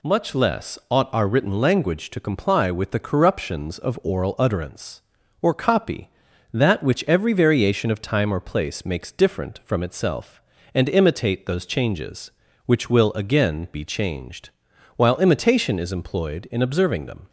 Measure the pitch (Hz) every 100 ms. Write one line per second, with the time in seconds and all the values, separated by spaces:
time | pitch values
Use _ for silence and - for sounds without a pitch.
0 | 147 127 - 135 113 60 - - _ 127
1 | 127 110 101 127 98 98 135 196 98 80
2 | - - - 98 - 190 95 87 95 117
3 | - 147 170 190 - 82 76 - - 117
4 | 80 92 92 95 127 98 73 52 - -
5 | _ _ _ _ 170 - - 233 - -
6 | - _ _ _ _ 113 147 214 139 120
7 | - 175 226 196 156 151 101 98 117 107
8 | - 104 104 95 - - 76 - 95 90
9 | - - 185 - 71 - _ 95 87 -
10 | 104 65 - _ _ _ _ - 127 190
11 | 185 - 110 92 - 90 - 143 120 87
12 | 57 - - _ _ _ - 120 - 120
13 | 107 - 101 147 107 76 85 73 76 -
14 | 98 71 62 - - _ _ _ _ -
15 | 120 127 190 151 - 247 - 95 90 92
16 | - 87 78 80 - 113 127 151 185 95
17 | 65 - -